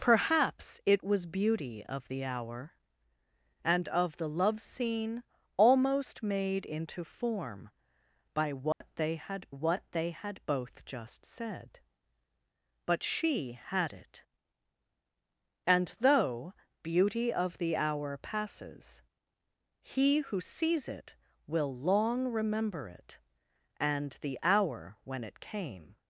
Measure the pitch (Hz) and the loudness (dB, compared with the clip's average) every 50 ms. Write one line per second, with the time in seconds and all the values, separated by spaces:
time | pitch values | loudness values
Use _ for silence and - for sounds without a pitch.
0 | - 247 233 202 - - 320 320 277 - - - - - - - _ 196 202 202 | 6 6 6 6 6 2 2 2 2 2 0 -8 -10 -10 -10 -2 _ 2 2 2
1 | - 196 208 190 175 170 160 190 202 220 226 196 156 123 113 107 - - 135 139 | 2 0 -2 0 -2 -4 -2 0 2 2 2 0 -2 -6 -8 -10 -8 -6 -6 -6
2 | - - 135 135 135 131 127 123 117 113 117 120 135 165 _ _ _ _ _ _ | -6 -6 -6 -4 -2 -2 -4 -4 -4 -6 -6 -8 -8 -10 _ _ _ _ _ _
3 | _ _ _ _ _ _ _ _ _ _ _ _ - 160 170 180 175 - - 175 | _ _ _ _ _ _ _ _ _ _ _ _ 2 2 2 2 2 2 2 2
4 | 180 170 - - 170 151 151 170 180 208 220 214 - - - - 247 233 226 226 | 2 2 0 -4 -4 -2 2 4 4 4 2 0 -6 -6 -2 -2 -2 -2 0 -2
5 | 220 220 226 240 - _ _ _ _ _ _ - 208 240 262 262 254 269 269 277 | -2 -4 -4 -8 -10 _ _ _ _ _ _ 6 8 8 8 8 6 4 2 0
6 | 269 - - - 220 208 202 196 196 190 190 196 180 - 151 156 160 156 - - | 0 -4 -8 -4 -2 0 0 2 0 0 0 -2 -2 -4 -4 -4 -4 -4 -6 -8
7 | 165 - - - 240 240 226 202 151 120 101 101 101 107 _ _ _ _ _ _ | -8 -8 -6 -4 -2 -2 -2 -2 -4 -6 -8 -10 -12 -16 _ _ _ _ _ _
8 | _ _ _ _ _ _ _ 151 156 151 143 131 127 151 - _ - _ _ - | _ _ _ _ _ _ _ 0 0 0 0 -2 0 0 0 _ -4 _ _ -2
9 | 160 156 165 156 - - 196 190 175 _ 139 135 147 160 175 - _ _ - 170 | 0 0 0 -4 -4 -6 -8 -8 -8 _ -8 0 2 2 2 2 _ _ -2 -2
10 | 165 170 160 - - 208 202 - _ - 143 135 123 - _ - - - - 120 | -2 -2 -4 -6 -8 -8 -10 -8 _ -2 0 0 -2 -6 _ -18 -12 -10 -10 -8
11 | 113 - - - - - - - 233 226 185 107 - - - - _ _ _ _ | -10 -12 -16 -18 -16 -16 -10 -8 -6 -6 -6 -8 -10 -16 -20 -20 _ _ _ _
12 | _ _ _ _ _ _ _ _ _ _ _ _ _ _ _ _ _ - 175 - | _ _ _ _ _ _ _ _ _ _ _ _ _ _ _ _ _ 0 0 0
13 | - - - - - 330 294 208 139 120 120 - - - 190 190 170 - - 92 | 0 -2 -2 0 0 0 0 0 -2 -4 -8 -10 -10 -4 -2 0 0 -2 -4 -10
14 | 90 _ - - _ _ _ _ _ _ _ _ _ _ _ _ _ _ _ _ | -16 _ -20 -20 _ _ _ _ _ _ _ _ _ _ _ _ _ _ _ _
15 | _ _ _ _ _ _ _ _ _ _ _ _ _ - 180 180 180 - - - | _ _ _ _ _ _ _ _ _ _ _ _ _ 4 4 4 4 0 -4 2
16 | 226 262 294 262 175 131 120 117 135 175 - _ _ _ _ _ - 165 165 175 | 4 6 6 6 4 2 -2 -6 -8 -12 -14 _ _ _ _ _ -6 0 2 2
17 | 190 202 - 233 240 240 - - 180 180 - - 175 165 165 104 151 151 151 147 | 2 2 2 0 -2 0 0 0 -2 -2 -2 -4 -2 -2 0 0 0 0 0 -2
18 | 147 143 143 - - - - 214 214 208 - - 98 82 76 - - - - - | -4 -4 -6 -8 -8 -6 -4 -4 -4 -4 -8 -10 -10 -12 -14 -14 -16 -16 -16 -18
19 | _ _ _ _ _ _ _ _ _ _ _ _ _ _ _ _ _ - - 262 | _ _ _ _ _ _ _ _ _ _ _ _ _ _ _ _ _ -4 0 4
20 | 269 277 285 302 285 - - 185 - - - - 330 320 339 302 - - 104 87 | 4 4 4 4 0 0 -4 -4 -4 -4 -4 -2 0 2 0 0 -2 -4 -8 -8
21 | - - - _ _ _ _ _ _ - 151 165 147 139 131 123 135 170 196 208 | -10 -16 -20 _ _ _ _ _ _ -2 0 0 0 0 -2 -2 0 2 4 4
22 | 220 226 240 254 254 254 233 220 220 214 214 220 220 214 190 156 120 92 87 - | 4 2 0 0 -2 -2 -2 0 0 0 0 0 -2 -2 -4 -4 -8 -8 -10 -14
23 | _ - - - _ _ _ _ _ _ _ _ _ _ _ _ 147 147 147 143 | _ -20 -20 -20 _ _ _ _ _ _ _ _ _ _ _ _ -2 0 0 0
24 | 147 139 - - - 143 131 - - 170 196 214 202 156 123 98 80 90 101 _ | -2 -4 -6 -6 -6 -6 -6 0 2 4 4 4 4 2 -2 -6 -10 -12 -16 _
25 | _ 131 131 127 117 104 - - - - - 214 185 139 101 90 78 80 104 _ | _ -6 -6 -4 -6 -8 -10 -14 -12 -8 -6 -6 -4 -6 -8 -10 -14 -18 -20 _
26 | _ | _